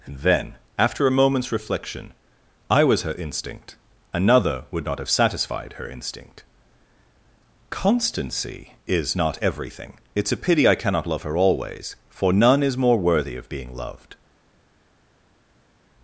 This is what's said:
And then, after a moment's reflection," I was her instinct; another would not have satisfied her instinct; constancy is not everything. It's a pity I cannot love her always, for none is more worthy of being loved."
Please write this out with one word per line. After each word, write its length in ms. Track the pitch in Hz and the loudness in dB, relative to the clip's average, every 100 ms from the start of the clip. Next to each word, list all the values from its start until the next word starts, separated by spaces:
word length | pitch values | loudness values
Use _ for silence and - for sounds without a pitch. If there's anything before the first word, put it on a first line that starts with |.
| - | -12
And 140 | 69 | 0
then, 360 | 85 69 57 - _ - | 4 4 0 -16 _ 0
after 260 | 117 - | 0 2
a 60 | 135 | 2
moment's 400 | 131 135 135 123 | 4 4 2 -2
reflection," 600 | 110 - 92 - - 52 - _ _ _ _ _ | -6 -2 -4 -4 -12 -14 -20 _ _ _ _ _
I 120 | 123 | 2
was 200 | 156 110 | 4 2
her 100 | 82 | -2
instinct; 640 | 82 78 - - 55 - - _ _ _ | -6 -6 -8 -10 -14 -18 -20 _ _ _
another 480 | 90 98 123 85 65 - | 0 6 6 4 -4 -6
would 120 | 85 | -6
not 140 | 78 69 | -4 -6
have 140 | 67 | -2
satisfied 640 | - 117 - - 53 55 | 0 0 0 -6 -8 -10
her 140 | - 62 | -12 -12
instinct; 560 | 64 - - - - _ _ _ _ _ _ _ _ _ _ _ _ _ | -10 -12 -14 -18 -20 _ _ _ _ _ _ _ _ _ _ _ _ _
constancy 1080 | - 190 240 - - 67 - 57 50 - - - | 0 2 2 0 -4 -6 -6 -8 -10 -16 -16 -2
is 280 | 90 71 | -2 0
not 220 | 92 80 - | 0 -2 0
everything. 560 | 101 76 65 - 58 - _ | -2 -2 -10 -10 -16 -18 _
It's 160 | 104 101 | -4 -2
a 60 | - | -2
pity 300 | - 160 117 | 2 4 4
I 100 | 95 | 4
cannot 300 | 110 87 82 | 2 0 0
love 180 | 78 | -4
her 120 | 76 80 | -2 2
always, 640 | 95 73 52 50 - - _ | 2 2 -4 -10 -14 -16 _
for 240 | - 95 | 0 2
none 320 | 95 117 139 | 6 6 4
is 140 | 139 127 | 0 0
more 200 | 127 117 | 2 4
worthy 380 | 87 80 69 62 | 2 2 0 -10
of 140 | - | -10
being 260 | 69 62 62 | -10 -8 -10
loved." 400 | 57 - _ - _ _ _ _ _ _ _ _ _ _ _ _ _ _ _ _ _ _ | -10 -12 _ -20 _ _ _ _ _ _ _ _ _ _ _ _ _ _ _ _ _ _